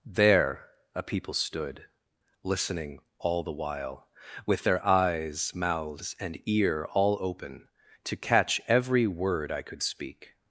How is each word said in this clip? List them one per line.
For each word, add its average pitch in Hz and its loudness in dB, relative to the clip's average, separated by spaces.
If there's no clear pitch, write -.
There 95 4
a 90 -4
people 90 -4
stood, 73 -6
listening 85 -4
all 87 0
the 80 -4
while, 71 -6
with 101 0
their 92 2
eyes, 85 2
mouths, 80 -4
and 85 -8
ear 95 2
all 101 2
open 87 -6
to - -2
catch - 4
every 127 4
word 87 0
I 73 -4
could - -10
speak. - -8